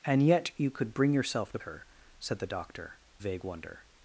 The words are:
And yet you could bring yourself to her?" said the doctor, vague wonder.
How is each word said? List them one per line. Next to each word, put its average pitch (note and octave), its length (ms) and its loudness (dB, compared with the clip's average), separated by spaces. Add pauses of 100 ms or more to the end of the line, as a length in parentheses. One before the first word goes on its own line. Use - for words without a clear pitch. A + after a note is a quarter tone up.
And C#3 180 4
yet D#3+ 340 4
you C#3 140 0
could A2+ 220 -4
bring C#3 200 4
yourself B2 400 0
to - 100 -6
her?" - 260 -14 (320)
said - 200 -6
the F#2+ 80 -4
doctor, F2 520 -10 (180)
vague F#2+ 280 -6
wonder. E2+ 400 -12 (200)